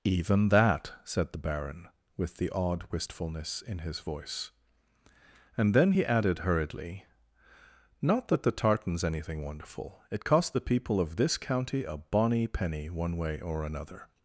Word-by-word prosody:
"Even 100 +1 +3
that!" 105 +2 +5
said - - -2
the - - -8
Baron, 75 +2 -6 0.3
with - - -4
the - - -2
odd 90 -2 -2
wistfulness 80 -1 -5
in 100 -9 -8
his 80 -2 -6
voice. - - -7 1.0
And 105 -1 +3
then 170 +9 +8
he 190 -1 +4
added 105 -7 +2
hurriedly, 85 +2 -2 1.0
"Not - - +2
that - - +2
the - - +3
tartan's 105 -6 +1
anything 80 -1 -3
wonderful. 75 +1 -11
It - - -6
cost 155 +3 +5
the 130 - +1
people 125 -5 0
of 80 -2 -2
this 160 - +3
county 130 0 -2
a 75 - -6
bonny 110 +9 +2
penny 80 -8 -4
one 85 0 -3
way 80 -2 -3
or 80 -3 -4
another. 75 -1 -9
90 Hz, 155 wpm, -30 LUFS, 80-110 Hz, 1.0 s, then